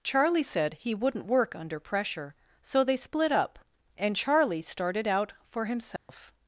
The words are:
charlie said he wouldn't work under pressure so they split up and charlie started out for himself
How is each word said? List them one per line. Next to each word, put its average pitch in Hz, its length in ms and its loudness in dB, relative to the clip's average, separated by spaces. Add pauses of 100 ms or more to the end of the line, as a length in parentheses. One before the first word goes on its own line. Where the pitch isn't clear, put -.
charlie 311 400 2
said 156 320 0
he 233 200 -4
wouldn't 247 320 -2
work 240 300 2
under 160 240 -8
pressure 160 560 -6 (260)
so 269 220 2
they 262 140 2
split 311 340 0
up 202 280 0 (380)
and 208 180 0
charlie 262 460 2
started 185 460 -4
out 202 260 0 (160)
for 226 160 -4
himself - 680 -10 (140)